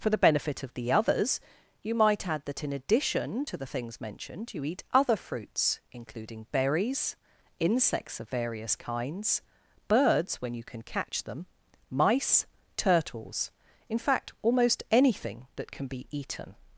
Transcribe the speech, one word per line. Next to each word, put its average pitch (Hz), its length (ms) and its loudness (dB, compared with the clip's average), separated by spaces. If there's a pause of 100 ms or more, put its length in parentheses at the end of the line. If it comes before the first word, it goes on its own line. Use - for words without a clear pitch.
For - 80 0
the 196 180 4
benefit 151 360 2
of 131 100 -12
the 120 180 -2
others 180 480 2 (440)
you 220 100 -2
might 214 340 4
add 165 180 -2
that - 180 -6
in 143 100 -4
addition 175 720 0
to 226 140 -6
the 131 100 -6
things 120 340 -6
mentioned 127 540 -8
you 147 80 -4
eat 160 300 -4
other 254 240 4
fruits, - 640 -4 (100)
including 110 640 -10
berries, 160 640 0 (420)
insects - 600 0
of 113 100 -10
various 117 480 -2
kinds, 135 640 -2 (480)
birds 208 540 4
when 120 120 -4
you 117 100 -6
can 113 180 -10
catch - 420 -6
them, 120 220 -8 (440)
Mice, 170 560 2 (300)
Turtles, - 760 0 (380)
in 226 100 -2
fact - 440 -2
almost 240 500 4
anything 202 540 4 (100)
that - 160 -6
can - 160 -6
be 127 240 -8
eaten. - 460 -8 (220)